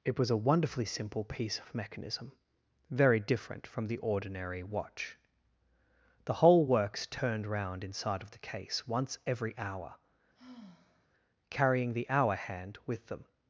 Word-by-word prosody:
It 130 - -1
was 130 -2 +3
a 115 - +5
wonderfully 140 +1 +3
simple 105 +2 -4
piece 110 0 -4
of - - -17
mechanism, - - -6 0.6
very 130 -4 +6
different 105 - -3
from - - -5
the 115 +2 -4
ordinary 95 -4 -3
watch. 100 +2 -6 1.1
The - - -1
whole 165 0 +10
works 110 -7 +2
turned 120 -5 -2
round 100 -3 -4
inside 95 0 -3
of 110 - -14
the 115 - -19
case - - -5
once 130 +4 -2
every 120 -3 -2
hour, 95 -5 -7 1.6
carrying 130 -3 +3
the 120 +2 -3
hour 135 -7 +4
hand 95 +1 -8
with - - -5
them. - - -10
110 Hz, 140 wpm, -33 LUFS, 100-130 Hz, 1.6 s, whole